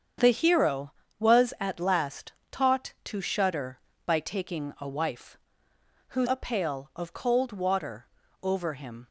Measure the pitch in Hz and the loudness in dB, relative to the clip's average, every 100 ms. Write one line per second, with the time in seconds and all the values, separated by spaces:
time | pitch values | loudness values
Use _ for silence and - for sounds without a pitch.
0 | _ - 240 233 330 349 170 139 143 _ | _ 4 4 6 4 4 4 2 -6 _
1 | _ _ 220 240 247 - 196 - 180 180 | _ _ 6 6 4 -2 -6 -2 0 2
2 | 143 - - _ _ - 262 262 - _ | 0 -6 -18 _ _ 0 2 2 -4 _
3 | - 202 - - 190 170 131 127 _ _ | -8 -8 -4 -2 0 -2 -8 -10 _ _
4 | - 160 - 202 180 165 143 - 139 139 | 0 0 0 -6 -4 -6 -6 -8 -8 -2
5 | 160 123 - - _ _ _ _ _ _ | -4 -4 -16 -20 _ _ _ _ _ _
6 | _ 254 247 262 - 226 165 135 139 - | _ -2 0 -2 -2 -2 -2 -4 -10 -10
7 | 170 - 247 240 262 208 185 190 151 110 | -10 -4 0 0 0 -2 0 0 -2 -10
8 | _ _ _ _ 190 190 170 135 135 113 | _ _ _ _ -4 -2 -2 -6 -10 -12
9 | 120 | -14